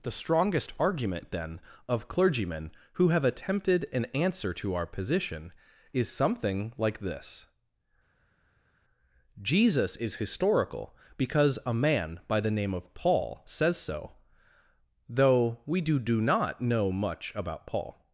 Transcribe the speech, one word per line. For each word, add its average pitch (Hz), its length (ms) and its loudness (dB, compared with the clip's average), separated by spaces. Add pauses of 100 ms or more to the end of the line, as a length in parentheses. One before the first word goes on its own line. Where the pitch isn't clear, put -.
The 123 80 -4
strongest 165 680 2
argument 127 520 -2
then 82 300 -6 (260)
of 120 200 -2
clergymen 90 640 0 (220)
who 180 160 4
have 160 140 2
attempted 185 680 0
an 120 140 -2
answer 139 500 -2
to 98 180 -4
our 87 140 -2
position 92 680 -4 (400)
is 123 180 0
something 117 640 -2
like 110 240 -2
this: - 480 -8 (1900)
Jesus 147 560 2
is 110 200 -4
historical 113 800 -2 (220)
because 139 480 2
a 123 80 0
man 113 540 0
by 110 120 2
the 107 120 0
name 101 240 0
of - 180 -8
Paul 131 540 0
says 170 320 0
so, - 320 -6 (960)
though 123 560 4
we 180 160 0
do 151 180 2
do 113 220 2
not 131 400 0
know 117 300 2
much 95 440 -4
about 85 300 -6
Paul. - 300 -6 (180)